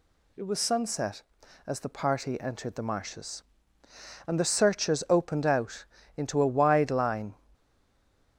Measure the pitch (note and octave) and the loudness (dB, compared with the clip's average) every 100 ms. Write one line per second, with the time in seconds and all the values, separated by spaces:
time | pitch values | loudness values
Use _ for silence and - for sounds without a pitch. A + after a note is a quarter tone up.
0 | _ _ _ - G3 G3+ - A#3 A#3 - | _ _ _ -12 -4 -2 0 0 0 -2
1 | G#2+ - _ _ - - - C#3 C3+ - | -2 -4 _ _ -20 -16 -8 -6 -6 -2
2 | C#3+ C3+ - B2+ C3 A#2 A#2+ A2+ A2+ G#2 | 0 0 -2 -4 -6 -6 -8 -6 -4 -4
3 | - - - - _ _ _ _ _ - | -6 -12 -12 -14 _ _ _ _ _ -20
4 | - - - E3 E3+ - G#3 F#3+ - D3+ | -20 -14 -4 0 0 4 4 4 0 0
5 | - F3 - D3+ D3+ C3+ A2+ - - - | 4 2 2 0 2 2 0 -10 -18 -20
6 | - - C#3+ D3 C#3 B2+ D3 D3+ C#3 B2+ | -16 -8 -2 2 2 4 6 6 4 2
7 | B2 A2 G#2+ - _ _ _ _ _ _ | 0 0 -6 -12 _ _ _ _ _ _
8 | _ _ _ | _ _ _